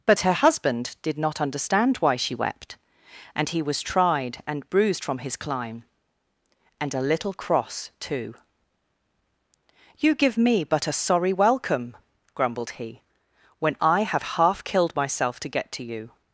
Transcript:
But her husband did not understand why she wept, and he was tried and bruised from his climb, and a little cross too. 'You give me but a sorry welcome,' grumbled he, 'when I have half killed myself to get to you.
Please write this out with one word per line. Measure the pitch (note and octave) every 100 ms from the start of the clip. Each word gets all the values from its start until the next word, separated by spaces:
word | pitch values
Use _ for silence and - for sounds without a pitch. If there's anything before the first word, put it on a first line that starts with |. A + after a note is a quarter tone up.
But | - G3+
her | F#3
husband | F3 D4+ D#4 C#3+ A#2+ B2 -
did | D#3+ D3
not | D#3 -
understand | C#3+ C#3 - G3 B3 B3+
why | D3+
she | B2 -
wept, | A#2+ A2+ - - - _ _ _ - -
and | - D3+
he | E3+
was | D3 C#3+
tried | - F#3+ F3+ D3+ B2 - -
and | D3 -
bruised | F#3+ G#3+ F3
from | - C3
his | B2+
climb, | - D3 C3+ A#2 A#2 - _ _ _ _ _ _ _ _ _
and | D3
a | C3+
little | C3+ D#3+ G3+
cross | - - D#3 - - - _
too. | - C#3 A2+ A#2 _ _ _ _ _ _ _ _ _ _ _ _ _ _ _ _
'You | D4+
give | D4+ C4+ A3+
me | A#3+ A3
but | D3+ D3+ -
a |
sorry | - - F3+ F3+
welcome,' | F#3 G#3 B3+ - C#3 A#2+ G#2+ _ _ _
grumbled | - B2+ A#2+ A#2
he, | - A2+ A#2 _ _ _ _ _ _
'when | D#3 C#3
I | D3+ F3+
have | G#3+ D3+
half | - - E3+ G3
killed | - F#3+ E3+ D3
myself | C#3 - B2+ -
to | C#3+
get | B2+ -
to | -
you. | A#2+ A2+ A2+ _ _